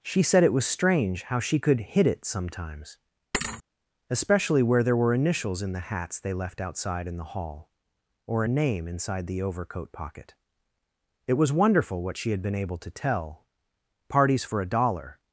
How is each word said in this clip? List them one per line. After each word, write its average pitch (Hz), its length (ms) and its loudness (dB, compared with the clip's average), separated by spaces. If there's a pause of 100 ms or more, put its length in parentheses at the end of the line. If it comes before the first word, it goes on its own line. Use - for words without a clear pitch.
She - 220 0
said 180 200 6
it 113 100 6
was 127 120 2
strange 131 580 0
how 123 160 -2
she 147 200 0
could 123 320 2
"hit 190 160 4
it" - 180 0
sometimes, 82 720 -8 (1120)
especially 156 540 2
where 120 200 4
there 120 140 2
were 120 180 4
initials 123 460 0
in 98 120 -4
the 90 160 -8
hats 87 300 -6
they 98 140 -4
left 92 280 -6
outside 90 460 -4
in 87 120 -6
the 82 160 -12
hall, 78 360 -8 (560)
or 113 180 0
a 110 40 0
name 120 400 0
inside 87 400 -6
the 92 140 -4
overcoat 90 500 -6
pocket. - 440 -14 (920)
It 127 60 2
was 139 180 2
wonderful 160 520 2
what 90 140 -6
she 117 140 -2
had 98 100 -2
been 101 140 -2
able 90 220 -4
to 85 140 -12
tell 85 540 -6 (640)
parties 139 340 4
for 107 180 -2
a 90 80 -4
dollar. 98 500 -2 (140)